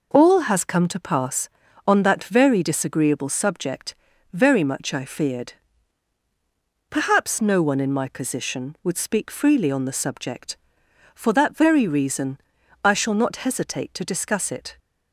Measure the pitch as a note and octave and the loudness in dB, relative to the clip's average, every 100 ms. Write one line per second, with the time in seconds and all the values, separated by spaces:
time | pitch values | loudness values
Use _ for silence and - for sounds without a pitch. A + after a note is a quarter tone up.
0 | _ C#4 E4+ F#4+ C#4 F#3+ - F3+ F3 F#3 | _ 4 6 4 2 -2 0 0 0 -2
1 | - C#3+ B2+ - - _ _ - - G3+ | -2 -2 -2 -6 -8 _ _ -4 2 4
2 | G3 - - A3 C#4 G#3+ E3 D#3 - D#3+ | 4 0 0 2 4 2 0 -2 -2 0
3 | D3+ D3 - - G#3 F3+ C#3 C3 - - | 2 0 -2 -2 -2 -4 -8 -8 -12 -18
4 | _ _ _ F3 C#4+ B3+ C#3+ C3+ - C#3 | _ _ _ 0 4 4 2 -2 -6 -6
5 | C3 - D3 B2 A#2+ - _ _ _ _ | -8 -4 -2 -2 -10 -14 _ _ _ _
6 | _ _ _ _ _ _ _ _ _ D4+ | _ _ _ _ _ _ _ _ _ -4
7 | - G#4 - - G#3 G3 D3+ C3+ C3+ C#3 | 2 2 2 -2 2 2 2 0 0 -2
8 | C3 - C3 C3 - C3 B2+ - F#3 E3+ | -4 -8 -8 -6 -6 -8 -10 -6 -6 -4
9 | - A3 - - C#4+ D4 D#3 C3+ C3 - | -2 -4 -4 0 2 4 2 0 -2 -4
10 | D3 A#2+ - A#2+ - - _ _ _ _ | -6 -6 -10 -10 -12 -16 _ _ _ _
11 | _ _ A#3 A3 D4 - D#4+ D#4 G#3 D3 | _ _ 0 2 0 2 4 4 2 0
12 | C#3 - C3+ C#3 _ _ _ _ G3+ G3+ | -2 -2 -6 -8 _ _ _ _ 0 2
13 | - G#3 A#3+ - C4 - - - - - | 0 0 0 -2 -6 -4 -6 -6 -8 -10
14 | F#3 F#3 - G#3 - C3+ - - _ _ | -6 -6 -4 -4 -4 -8 -12 -20 _ _
15 | _ | _